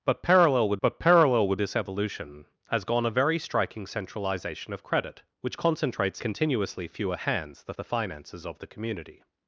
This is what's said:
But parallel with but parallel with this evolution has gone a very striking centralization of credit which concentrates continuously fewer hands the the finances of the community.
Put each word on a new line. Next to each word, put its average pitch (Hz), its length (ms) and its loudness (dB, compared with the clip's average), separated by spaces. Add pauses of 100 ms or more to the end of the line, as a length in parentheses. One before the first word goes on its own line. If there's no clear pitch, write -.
But - 200 0
parallel 151 440 6
with 101 120 2
but - 200 0
parallel 143 460 6
with 95 120 2
this 101 180 -2
evolution 95 720 -4 (220)
has 110 160 -2
gone 120 200 0
a 117 60 0
very 143 280 0
striking 104 480 -4
centralization 95 840 -6
of 98 100 -8
credit 98 400 -4 (200)
which 127 160 -6
concentrates 131 640 0
continuously 107 720 -2
fewer 92 300 -4
hands 80 460 -4
the - 120 -10
the - 120 -8
finances 87 640 -6
of 82 140 -8
the - 60 -10
community. 101 580 -8 (240)